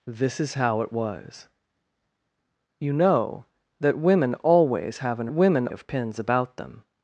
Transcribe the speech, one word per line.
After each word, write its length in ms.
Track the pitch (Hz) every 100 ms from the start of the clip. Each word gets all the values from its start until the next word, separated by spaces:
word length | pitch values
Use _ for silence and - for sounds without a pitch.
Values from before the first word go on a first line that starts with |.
"This 340 | - 113 131 -
is 160 | 147
how 260 | 135 123 110
it 100 | 110
was.... 560 | 113 110 92 - - - _ _ _ _ _ _ _ _ _ _ _ _ _
You 140 | 143
know 520 | 143 185 147 104 - - _ _ _
that 180 | 147 -
women 380 | 165 190 127
always 640 | 123 156 175 151 107 98 -
have 200 | 127 117
an 100 | 117
women 380 | 156 190 147 123
of 180 | - -
pins 320 | 135 117 107
about 380 | 110 123 123 -
them. 280 | - 113 _ _